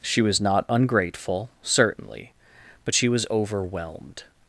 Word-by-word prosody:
She 120 - +1
was 105 -2 +2
not 100 -1 +1
ungrateful, 120 -7 -1
certainly, - - 0 0.5
but - - 0
she 125 - +4
was 120 -2 0
overwhelmed. 95 -6 -6
105 Hz, 120 wpm, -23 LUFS, 95-120 Hz, 0.5 s, she